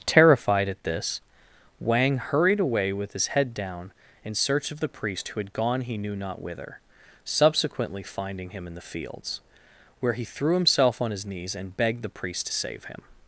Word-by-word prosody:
Terrified 125 -11 +7
at 95 0 -6
this, 80 - -2 0.6
Wang 130 +4 +3
hurried 165 - +3
away 115 - +1
with 100 +1 -6
his - - +2
head 140 -4 +1
down 95 -3 -7 0.3
in 110 0 -8
search 140 +6 +2
of 150 - -10
the 155 - -1
priest 105 - -5
who - - -7
had 100 -1 -6
gone 120 +3 0
he 120 -3 -5
knew 105 0 -5
not 95 -2 -7
whither; - - -10 0.4
subsequently 150 -9 +2
finding 95 -2 -7
him 95 -3 -9
in 85 - -12
the 85 - -12
fields, - - -8 0.6
where 120 -1 +1
he 120 +1 -6
threw 150 +8 0
himself 140 -10 +5
on 120 -2 0
his 100 0 -6
knees 95 -1 -6
and 95 -1 -10
begged 115 0 +1
the 110 - -6
priest 90 -1 -5
to - - -3
save - - -3
him. - - -13
110 Hz, 190 wpm, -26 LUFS, 95-135 Hz, 0.6 s, Terrified